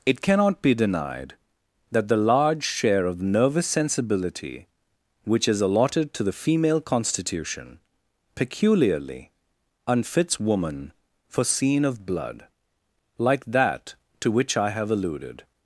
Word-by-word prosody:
It 130 -1 +2
cannot 195 -2 +3
be 135 -3 +5
denied 80 - -3 0.6
that 110 -2 0
the 115 - +3
large 145 +8 +3
share 100 -7 +1
of 90 0 -4
nervous 130 - +2
sensibility 115 - -2 0.6
which 115 +2 +1
is 105 -2 +1
allotted 130 +10 +1
to - - -4
the 100 - -1
female 160 - +1
constitution, 90 - -3 0.5
peculiarly 70 - 0 0.6
unfits 125 +9 +1
woman 85 -10 -3 0.4
for - - -1
scene 140 +2 +2
of 120 -8 -4
blood, 90 -3 -7 0.7
like 130 +3 +1
that 130 +3 0 0.2
to 115 - 0
which 125 +4 +1
I 105 0 +1
have 110 0 -4
alluded. 95 -9 -5
110 Hz, 125 wpm, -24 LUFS, 95-140 Hz, 0.7 s, be